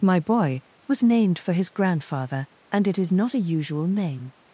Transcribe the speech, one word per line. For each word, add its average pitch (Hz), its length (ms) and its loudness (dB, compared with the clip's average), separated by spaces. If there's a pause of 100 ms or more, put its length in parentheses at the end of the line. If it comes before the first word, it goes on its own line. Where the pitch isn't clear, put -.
My 185 160 4
boy 156 440 0 (240)
was 277 160 0
named 226 340 4
for - 160 -4
his 175 160 0
grandfather, 139 800 -2 (240)
and 202 160 2
it 185 100 0
is 185 140 -2
not 214 240 0
a 269 40 -2
usual 156 480 -2
name." 151 460 -4 (220)